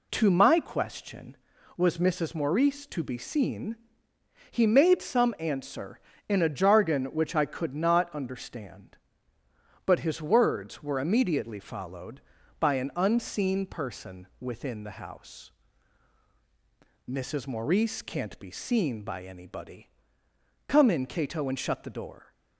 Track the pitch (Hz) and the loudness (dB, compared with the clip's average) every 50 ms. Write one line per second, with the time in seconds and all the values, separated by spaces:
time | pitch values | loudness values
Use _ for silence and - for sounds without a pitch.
0 | _ _ - - 226 202 175 175 202 247 311 349 - - - 147 107 107 - - | _ _ 0 4 4 4 6 8 6 6 6 4 0 -4 -4 -4 -4 -4 -6 -14
1 | - - - 104 98 104 135 _ _ _ _ _ _ - - - 175 180 - 160 | -14 -14 -14 -14 -14 -16 -16 _ _ _ _ _ _ -18 -2 0 0 2 2 2
2 | 175 180 170 - 170 147 - 160 147 143 170 233 277 285 - - - _ - 180 | 0 0 2 0 -4 -4 -2 -2 0 0 2 4 2 2 0 -2 -14 _ -4 -4
3 | 143 - 123 120 - - - 311 247 151 113 101 123 202 226 _ _ _ _ _ | -2 -2 -4 -6 -8 -4 0 0 0 0 0 -4 -6 -6 -6 _ _ _ _ _
4 | _ _ _ _ _ _ _ _ - - - - 233 214 220 262 320 370 370 370 | _ _ _ _ _ _ _ _ -20 -6 2 2 4 6 8 8 8 8 6 4
5 | - - - 254 240 240 233 - 160 160 143 135 127 - - - 101 95 110 - | 2 -2 2 2 2 2 0 -2 -2 -2 -2 -2 -4 -8 -10 -10 -10 -10 -12 -18
6 | _ - - - _ - 208 190 170 160 143 120 185 196 214 220 196 160 156 135 | _ -20 -20 -20 _ 0 2 2 2 2 2 4 4 6 6 6 6 4 2 0
7 | 131 131 - 156 160 151 - 160 147 143 - - 175 139 131 151 165 170 170 175 | 0 -2 0 -2 -2 0 2 0 0 0 -2 -6 -4 -4 -2 0 2 4 4 4
8 | 180 - - 151 135 120 131 - - - - 117 104 85 82 98 101 - - _ | 2 0 -4 -8 -6 -6 -8 -10 -12 -12 -12 -12 -12 -12 -16 -18 -20 -20 -20 _
9 | _ _ _ _ _ _ _ _ _ _ _ _ _ _ _ _ _ - 185 143 | _ _ _ _ _ _ _ _ _ _ _ _ _ _ _ _ _ 2 2 4
10 | 123 165 147 - 160 151 196 247 226 165 123 104 98 104 - - 156 147 143 131 | 4 -2 -2 -2 0 4 4 6 6 4 2 -2 -6 -10 -14 -10 -6 -4 -2 -2
11 | 139 165 202 254 254 185 156 131 107 117 110 101 - - 127 104 92 85 90 87 | 0 2 2 2 2 2 0 0 -2 -4 -8 -10 -10 -8 -8 -8 -8 -8 -10 -10
12 | 90 104 131 143 _ _ _ _ _ _ _ _ - 147 139 131 127 139 - 175 | -12 -12 -14 -16 _ _ _ _ _ _ _ _ 0 2 2 0 -2 -4 -2 0
13 | 185 208 226 240 - - - - 190 190 190 196 196 185 - - 143 123 - - | 2 2 2 0 0 -2 -2 0 0 0 0 0 -2 -4 -6 -6 -6 -6 -6 -10
14 | - 104 92 92 90 _ _ _ 123 127 117 - - 135 117 107 104 104 95 110 | -14 -12 -12 -14 -16 _ _ _ -6 -6 -6 -4 -6 -6 -6 -6 -8 -10 -10 -10
15 | 101 87 87 - - - - - - - _ _ _ _ _ _ _ _ _ _ | -12 -12 -12 -14 -16 -20 -18 -18 -20 -20 _ _ _ _ _ _ _ _ _ _
16 | _ _ _ _ _ _ _ _ _ _ _ _ _ _ _ _ _ _ _ _ | _ _ _ _ _ _ _ _ _ _ _ _ _ _ _ _ _ _ _ _
17 | _ - 127 139 127 - - 143 120 139 123 110 113 131 180 208 226 220 - - | _ -6 -6 -6 -4 -4 -6 -6 -4 -4 -6 -4 0 2 2 2 2 0 -4 -10
18 | - - - 160 110 - - - - 92 - - - - 247 233 185 139 117 107 | -12 -8 -6 -6 -6 -6 -8 -12 -14 -14 -12 -12 -4 0 2 2 2 0 -2 -4
19 | 101 98 90 92 92 92 95 90 90 92 - 87 85 87 90 101 - _ _ _ | -6 -8 -8 -8 -8 -12 -12 -14 -14 -10 -10 -10 -10 -10 -14 -18 -18 _ _ _
20 | _ _ _ _ _ _ _ _ _ _ _ _ _ - - 302 285 233 180 139 | _ _ _ _ _ _ _ _ _ _ _ _ _ 2 4 6 6 6 4 2
21 | 127 - - 175 151 131 - 165 143 131 131 - - - 135 - - 139 107 117 | -2 -2 -2 -4 -4 -2 -2 -4 -2 -2 -4 -4 -2 -2 -2 -2 -4 -10 -8 -8
22 | 101 82 - - - _ _ _ _ _ _ | -8 -8 -12 -16 -20 _ _ _ _ _ _